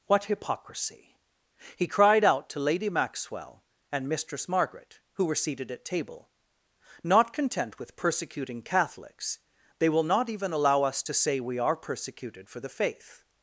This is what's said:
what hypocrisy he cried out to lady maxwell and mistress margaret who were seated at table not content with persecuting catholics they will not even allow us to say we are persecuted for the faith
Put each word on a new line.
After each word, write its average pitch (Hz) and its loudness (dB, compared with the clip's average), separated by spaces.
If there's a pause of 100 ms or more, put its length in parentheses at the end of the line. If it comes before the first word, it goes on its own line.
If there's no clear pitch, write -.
what 202 2
hypocrisy - -6 (560)
he 175 -2
cried 208 6
out 147 4
to - -6
lady 170 0
maxwell 110 -4 (280)
and 135 -4
mistress 147 -6
margaret 180 -4 (140)
who 190 0
were 156 0
seated 131 -4
at 123 -10
table 123 -6 (720)
not 196 4
content 247 -4
with - -14
persecuting 139 -4
catholics - -2 (400)
they 165 4
will 156 2
not 220 4
even 196 -4
allow 143 4
us 135 0
to - -6
say 139 0
we 120 -4
are 131 2
persecuted 120 -10
for 120 -12
the 123 -10
faith - -6 (180)